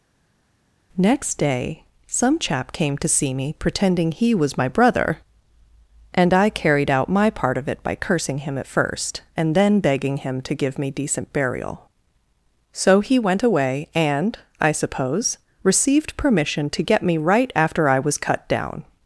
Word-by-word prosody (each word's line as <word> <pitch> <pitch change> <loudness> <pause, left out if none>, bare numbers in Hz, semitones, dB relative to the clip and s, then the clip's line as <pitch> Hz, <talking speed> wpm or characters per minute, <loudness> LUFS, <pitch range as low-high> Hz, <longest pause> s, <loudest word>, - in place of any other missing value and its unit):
"Next 225 +10 +2
day 150 +1 -3 0.2
some 265 +7 +1
chap 145 - -3
came 145 -4 -2
to 165 - -3
see 145 -4 +3
me, 135 +4 -5
pretending 175 -2 0
he 235 +8 +1
was 145 -9 0
my 130 - +1
brother. 235 - +2 0.9
And 180 0 +4
I 200 +3 +5
carried 145 -7 +1
out 130 -1 +2
my 205 +3 +3
part 130 -11 -2
of 130 - -5
it - - -6
by - - -4
cursing 155 -6 -2
him 140 -2 -7
at 125 - -7
first - - -2 0.2
and 160 0 0
then 205 +1 +5
begging 140 -3 0
him 130 -2 -6
to 155 - -5
give 140 -1 -4
me 135 -2 -4
decent 140 +1 -4
burial. - - -4 0.9
So 190 +1 +5
he 255 +5 +2
went 195 -2 0
away, 140 - +1
and, 165 - 0 0.2
I 155 0 +3
suppose, 150 - -2 0.3
received 275 - +3
permission 155 - 0
to 180 - -2
get 215 +7 +2
me 175 -2 +1
right 200 +11 +2
after 160 -1 +2
I 135 0 +4
was 145 +2 -1
cut - - -3
down. - - -4
160 Hz, 165 wpm, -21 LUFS, 140-200 Hz, 0.9 s, I